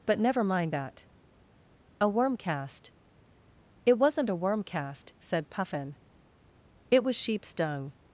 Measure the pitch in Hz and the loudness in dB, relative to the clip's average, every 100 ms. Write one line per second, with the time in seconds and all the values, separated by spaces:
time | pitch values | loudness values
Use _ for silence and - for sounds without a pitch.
0 | - 208 233 254 202 185 165 151 135 - | 0 2 2 2 2 0 0 -4 -6 -12
1 | - - _ _ _ _ _ _ _ _ | -20 -20 _ _ _ _ _ _ _ _
2 | 208 208 262 247 185 147 139 - - _ | 0 2 0 0 -2 -4 -6 -14 -20 _
3 | _ _ _ _ _ _ _ - - 233 | _ _ _ _ _ _ _ -2 2 4
4 | 285 302 233 175 185 214 196 165 139 139 | 4 2 -2 0 0 -2 -4 -6 -6 -12
5 | - _ - 170 151 - 185 151 139 151 | -18 _ -4 -4 -2 -6 -4 -6 -8 -12
6 | - - _ _ _ - _ - - 254 | -20 -20 _ _ _ -20 _ -20 4 4
7 | 247 240 - 214 - - 156 143 139 - | 4 -2 -2 -4 -4 -4 -2 -2 -8 -14
8 | _ | _